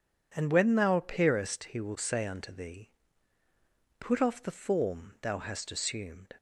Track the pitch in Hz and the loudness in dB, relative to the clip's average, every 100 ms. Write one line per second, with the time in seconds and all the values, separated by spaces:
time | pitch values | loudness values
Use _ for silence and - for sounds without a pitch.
0 | _ _ _ - 151 165 220 226 202 180 | _ _ _ -2 4 6 6 6 6 4
1 | - - 165 113 98 - - 117 104 104 | 0 4 4 4 0 -8 -8 -6 -4 -4
2 | - 120 104 92 - 90 87 90 110 _ | -2 -2 -2 -6 -10 -12 -12 -12 -20 _
3 | _ _ _ _ _ _ _ _ _ _ | _ _ _ _ _ _ _ _ _ _
4 | - 240 247 226 - - - 190 107 85 | -4 0 0 0 -12 -8 -2 0 0 -2
5 | 95 - 113 101 95 101 - - - 113 | -12 -8 -4 -4 -4 -8 -8 -6 -6 -6
6 | 92 85 95 - | -10 -14 -20 -20